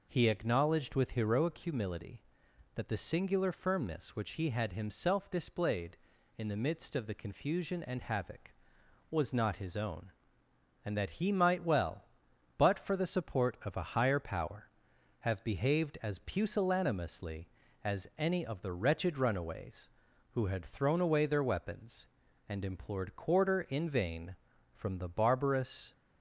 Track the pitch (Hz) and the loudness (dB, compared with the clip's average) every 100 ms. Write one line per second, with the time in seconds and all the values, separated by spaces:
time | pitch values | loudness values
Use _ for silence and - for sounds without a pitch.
0 | _ - 117 107 113 120 151 160 139 135 | _ 4 4 4 2 2 4 2 0 0
1 | 127 127 107 120 170 - 175 139 98 85 | 0 2 2 4 2 -2 -4 -2 -2 -4
2 | 85 - _ _ _ - - - - 107 | -8 -14 _ _ _ -20 -12 -10 -4 -4
3 | - 165 190 190 190 - 185 190 104 80 | -2 -2 0 0 0 0 -2 0 -2 -6
4 | - - 104 - 160 120 110 92 107 - | -8 -8 -6 -2 -2 0 -2 -2 -4 0
5 | 175 196 - 180 - - 165 98 85 - | 0 0 -2 -6 -4 0 0 0 -4 -14
6 | _ _ _ - 107 104 131 165 - 139 | _ _ _ -6 -4 0 0 -2 -4 -4
7 | 107 104 104 - 143 175 165 175 143 123 | -4 -6 -8 -6 -2 -2 -2 -6 -4 -6
8 | - 107 87 - - _ - - - - | -2 -2 -2 -12 -18 _ -20 -20 -20 -20
9 | _ 160 131 123 113 92 95 95 107 80 | _ -2 2 2 2 0 -4 -2 -4 -4
10 | 98 _ _ _ _ _ _ _ 104 104 | -12 _ _ _ _ _ _ _ -4 -2
11 | 98 - 185 196 175 180 165 143 82 98 | -2 0 0 4 4 4 2 2 2 -4
12 | - _ _ _ _ - 156 196 - 190 | -18 _ _ _ _ 4 4 4 0 0
13 | 185 185 - 131 123 - 101 - 82 117 | 2 0 0 2 2 0 -6 -6 -2 2
14 | 127 139 - 92 80 104 - _ _ _ | 4 2 0 -2 -2 -6 -18 _ _ _
15 | _ _ 120 107 120 90 123 151 151 - | _ _ -2 -2 -2 0 2 2 0 -6
16 | 107 98 - 190 214 214 185 185 170 95 | -6 -6 -6 -2 0 2 2 2 2 0
17 | 87 - 85 80 85 _ _ _ 104 98 | -4 -6 -8 -8 -12 _ _ _ -4 -4
18 | - - 156 180 151 101 101 90 120 156 | -6 -4 0 0 -2 -6 -4 2 2 4
19 | 180 143 127 95 82 - - - - _ | 0 2 0 0 -4 -6 -10 -14 -18 _
20 | _ _ _ 123 101 95 - - 139 170 | _ _ _ 0 0 0 -6 -2 0 2
21 | 175 151 151 147 131 90 - 95 110 - | 4 4 4 2 2 0 -2 -10 -12 -16
22 | - _ _ _ - 101 95 92 - 98 | -16 _ _ _ -8 -4 -4 -6 -4 -4
23 | 95 - - 180 190 190 - 135 165 139 | -4 -6 2 4 4 2 0 -2 0 0
24 | 87 82 85 92 _ _ _ - 101 92 | 0 -4 -10 -14 _ _ _ -6 -4 -4
25 | 87 87 110 127 139 135 127 - - _ | -4 2 4 4 2 2 0 -6 -10 _
26 | _ _ | _ _